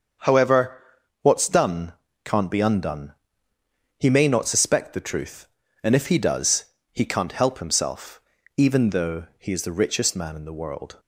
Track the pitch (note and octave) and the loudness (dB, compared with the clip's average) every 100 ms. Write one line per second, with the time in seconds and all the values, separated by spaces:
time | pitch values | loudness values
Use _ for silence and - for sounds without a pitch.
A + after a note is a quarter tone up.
0 | _ _ - C3+ B2+ C3 B2 - _ _ | _ _ 2 4 6 4 2 -8 _ _
1 | _ _ D3 - - F3+ B2+ E2+ E2+ - | _ _ 2 4 2 2 2 -4 -8 -14
2 | _ _ - G#2+ F#2 G2+ G#2+ G#2 E2+ D2+ | _ _ -2 -2 0 0 2 0 -2 -8
3 | C#2+ _ _ _ _ _ _ _ _ _ | -12 _ _ _ _ _ _ _ _ _
4 | C#3 C3+ D3 A#2+ - - - C#3 - F#2 | 2 4 4 2 0 -2 0 0 -2 -10
5 | - D#2+ C2+ - - _ _ _ A2 C3+ | -6 -6 -8 -14 -20 _ _ _ 0 0
6 | - E3+ F2+ C2 C2 - - _ _ - | 2 0 0 0 -2 -2 -4 _ _ -6
7 | A#2 - F2 - C3 - E2 - C#2+ C2 | -2 -2 -4 -2 -2 -2 -4 -4 -4 -8
8 | - - _ _ _ - C#3 C3 A2+ F#2 | -16 -20 _ _ _ 0 2 4 2 0
9 | E2 E2 E2+ _ - F2+ - E2+ G2+ - | -2 -6 -12 _ -8 -6 -6 -2 -2 0
10 | - F#2+ D#2+ D#2 D#2 D#2 D#2+ C#2 C#2 - | -2 -4 -8 -10 -12 -10 -10 -10 -14 -18